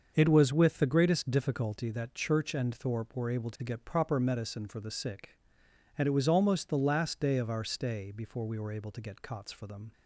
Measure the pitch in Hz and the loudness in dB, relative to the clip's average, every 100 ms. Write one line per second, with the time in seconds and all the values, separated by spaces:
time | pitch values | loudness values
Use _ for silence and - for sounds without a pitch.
0 | _ - 156 156 135 143 165 - 139 156 | _ 4 6 8 6 6 4 4 2 4
1 | 170 170 - 139 135 - 113 104 117 113 | 4 2 0 0 0 -4 -4 -4 -6 -6
2 | 117 - - 156 151 143 123 117 131 117 | -10 -8 0 0 0 -2 -2 -2 -4 -4
3 | 113 127 120 123 117 - 120 117 - 170 | -4 -4 -2 -2 -4 -6 -6 -6 -2 -2
4 | 156 139 127 123 110 117 104 113 107 - | 2 2 2 0 -4 -8 -8 -8 -8 -6
5 | 123 98 - _ _ _ _ _ _ - | -8 -8 -16 _ _ _ _ _ _ -2
6 | 143 139 135 175 202 190 - 143 139 147 | 2 2 4 4 4 0 0 0 2 0
7 | 160 - 143 131 113 113 110 - 127 110 | -2 -2 0 0 0 -4 -4 -4 -4 -4
8 | 98 104 110 123 110 110 107 107 107 117 | -8 -10 -8 -6 -4 -4 -4 -6 -8 -10
9 | 107 98 - 107 - - 101 101 110 _ | -12 -14 -10 -10 -10 -14 -12 -12 -14 _